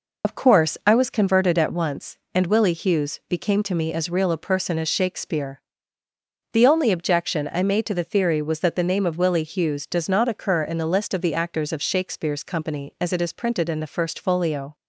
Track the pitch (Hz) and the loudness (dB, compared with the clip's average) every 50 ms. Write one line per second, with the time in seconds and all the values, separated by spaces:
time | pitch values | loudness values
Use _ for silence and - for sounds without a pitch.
0 | _ _ _ _ - 208 _ - - 262 220 170 156 160 - - _ 208 220 240 | _ _ _ _ -4 -4 _ 2 4 6 6 6 4 2 -4 -2 _ 4 4 4
1 | 262 - - - 202 185 196 190 185 185 165 170 156 - - 175 170 151 139 - | 2 0 0 0 2 4 2 2 2 2 2 2 0 0 0 -2 -2 -2 -4 -6
2 | - - - _ _ _ _ 185 - 165 208 226 226 185 202 - - 190 170 156 | -12 -16 -20 _ _ _ _ -2 0 2 2 2 2 2 0 0 0 0 2 2
3 | 147 143 - - _ _ 180 170 - - 202 202 208 - 180 165 160 160 160 165 | 0 -2 -6 -12 _ _ -6 -4 0 0 0 0 0 0 -2 -2 -2 -2 -2 -4
4 | 160 175 170 185 190 180 165 160 - - 190 185 - - 165 160 160 - - - | -4 -2 -2 0 0 0 -2 -4 -2 -2 -2 -2 0 -2 -4 -2 -2 -4 -2 -2
5 | 185 185 _ - - _ 170 151 143 139 135 _ _ _ _ _ _ _ _ _ | -2 -2 _ -10 -8 _ -4 -4 -4 -6 -10 _ _ _ _ _ _ _ _ _
6 | _ _ _ _ _ _ _ _ _ _ - 226 233 262 320 320 320 233 190 170 | _ _ _ _ _ _ _ _ _ _ 4 4 6 6 6 4 4 2 0 0
7 | - - 180 170 - - - 156 147 147 - 180 185 196 196 214 220 - 190 175 | 0 0 0 0 0 -2 -4 -2 -2 -2 -2 0 0 2 0 0 0 -2 -2 -4
8 | 165 _ - 202 190 175 160 151 151 151 160 - - 170 - 180 175 175 185 202 | -4 _ 0 0 2 2 0 0 0 -2 -2 0 0 0 0 0 0 0 0 0
9 | 196 175 156 165 180 185 180 165 156 - - 190 170 156 147 143 - _ - 175 | 0 -2 0 2 0 2 2 0 -2 -2 -2 -2 0 0 0 -4 -6 _ -4 -4
10 | 165 - 190 202 240 247 214 - - 214 180 160 151 - 165 165 160 160 180 202 | 0 0 0 2 2 0 -2 -4 -2 0 0 0 0 -2 -2 -2 -2 0 0 0
11 | 214 - - 175 165 170 143 165 170 170 - 160 151 147 165 147 - - - 185 | -2 -2 -4 -2 -2 -2 -2 -2 -4 -4 -4 -4 -4 -4 -4 -6 -4 -2 -2 -4
12 | 185 - - _ - 151 147 143 - - - 165 151 165 147 143 139 - _ _ | -4 -4 -8 _ -4 -4 -4 -4 -6 -6 -6 -4 -4 -4 -6 -6 -8 -10 _ _
13 | 180 165 185 175 175 170 - - - 233 240 - 160 165 160 156 156 151 - - | -4 -2 -2 -2 -2 -4 -4 -6 -4 -4 -2 0 -2 -2 -2 -4 -6 -6 -4 -4
14 | 165 160 - - _ 196 180 180 180 160 151 143 135 143 151 _ _ | -4 -4 -4 -6 _ -2 0 0 0 -2 -2 -4 -6 -10 -14 _ _